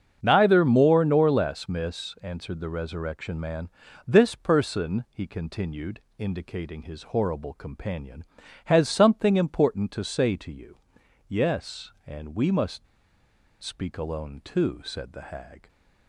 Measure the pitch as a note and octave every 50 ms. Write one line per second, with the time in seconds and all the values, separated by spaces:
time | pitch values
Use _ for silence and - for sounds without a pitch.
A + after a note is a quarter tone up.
0 | _ _ _ _ - A2 C#3 F#3 G#3+ G3+ G3 F3+ E3+ C#3 A#2 B2+ C#3 D#3 D#3+ E3
1 | E3 D3+ D3 D3+ D#3 D#3 C#3+ A#2 F2 C#2+ - - - - F2 E2+ E2 E2+ F2 -
2 | - - - _ - F#2 F2 E2+ - - F2+ D#2+ E2+ D#2+ E2 E2+ E2 D#2+ - E2+
3 | E2 D#2+ D2+ _ - - E2+ D#2+ D#2+ D#2+ D#2+ D#2+ E2+ - _ _ - - - -
4 | _ - B2 G3+ A#3+ - - _ _ - E3 D3+ C3+ - - G#2 E2+ E2 F2+ A#2
5 | A#2+ _ _ - G2 E2 - F#2 E2 D#2+ - - F#2+ E2 D2+ D2 D2+ F#2 A2 -
6 | _ _ _ - A2 G2 F2+ F2 E2 - - F#2 E2 D2+ D#2+ D#2 C#2+ - D#2+ D#2
7 | - - - A#2 G#2+ F#2 D#2+ D2 D2 C#2+ - _ - D2+ C#2 - - G#2 F2+ D#2+
8 | C#2 C2 C2 D#2+ E2 _ _ - - - - - _ - E3 E3 D3+ - - -
9 | G3+ A3 G#3+ _ - G#3 G3 F#3 F3+ D3+ - - D3+ B2+ - G2 G2+ G2+ - -
10 | G2+ - - - C3 A#2+ G2 F2+ - - D2 C2 - - - _ _ _ _ _
11 | _ _ _ _ _ _ G2 G2+ C3 F3 D3 F#2+ - - - - - - _ _
12 | _ - D2+ D2+ D2+ D2+ D2+ G2 B2+ F3+ G3 E3+ A2 F#2 - - _ _ _ _
13 | _ _ _ _ _ _ _ _ _ _ _ _ - - - - F#2+ F2+ - -
14 | D#2+ D#2+ D#2+ D#2 D2+ C#2+ C#2 C#2 _ - - F3+ E3+ G2+ C2 - - - - -
15 | B1 B1 - C#2+ - - - C2+ B1 C2 C#2 B1+ _ _ _ _ _ _ _ _
16 | _